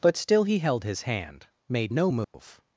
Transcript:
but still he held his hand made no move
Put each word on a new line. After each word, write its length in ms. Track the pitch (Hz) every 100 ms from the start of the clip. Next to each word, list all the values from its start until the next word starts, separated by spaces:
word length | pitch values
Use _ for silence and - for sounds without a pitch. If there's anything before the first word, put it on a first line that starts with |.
but 160 | 175 165
still 260 | - 214
he 120 | 202 208
held 260 | 156 120
his 200 | 104 98
hand 420 | - 110 78 71 - _ _
made 240 | 120 110
no 180 | 123 185
move 520 | 123 104 - - - _